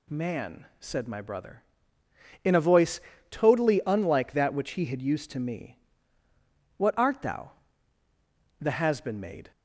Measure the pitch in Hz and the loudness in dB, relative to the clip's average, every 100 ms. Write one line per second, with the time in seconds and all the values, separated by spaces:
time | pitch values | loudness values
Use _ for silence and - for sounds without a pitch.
0 | _ 151 170 160 98 - - _ - 147 | _ -6 -4 -6 -8 -12 -20 _ -8 -8
1 | 117 104 104 98 - 117 _ _ _ _ | -6 -10 -8 -10 -10 -20 _ _ _ _
2 | _ _ - - 185 180 156 175 165 - | _ _ -20 -4 2 4 6 6 6 -2
3 | - - _ - 220 240 240 196 185 202 | -14 -20 _ 4 6 6 4 2 2 0
4 | 190 143 123 143 143 139 135 - 143 131 | 2 0 0 0 0 -2 -6 -6 -4 -4
5 | 135 147 - 131 123 113 - - _ _ | -2 -2 -4 -6 -6 -8 -12 -20 _ _
6 | _ _ _ _ _ _ _ _ 202 220 | _ _ _ _ _ _ _ _ 0 2
7 | 247 - 120 - - _ _ _ _ _ | 0 0 -6 -8 -12 _ _ _ _ _
8 | _ _ _ _ _ _ 147 131 160 151 | _ _ _ _ _ _ -6 -2 -2 -2
9 | 131 107 92 - - _ | -6 -8 -10 -14 -18 _